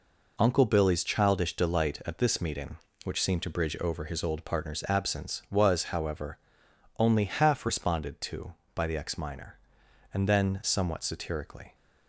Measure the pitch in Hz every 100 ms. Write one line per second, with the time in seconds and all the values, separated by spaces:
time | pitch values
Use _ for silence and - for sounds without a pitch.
0 | _ _ _ - 117 143 120 104 98 87
1 | - - 101 95 87 - 87 85 78 -
2 | - - 120 - 85 71 71 78 _ _
3 | - - - 90 87 82 80 - 85 82
4 | 78 82 85 78 - 82 78 78 - 98
5 | 92 - 80 - _ 98 104 90 - 87
6 | 78 76 73 - _ _ _ _ _ -
7 | 113 110 101 - 156 143 117 - 90 82
8 | 73 69 - - 82 - _ - 82 78
9 | - - 76 69 - - _ _ _ _
10 | _ 98 98 101 98 95 - - 90 78
11 | - 78 - 80 73 - - _ _ _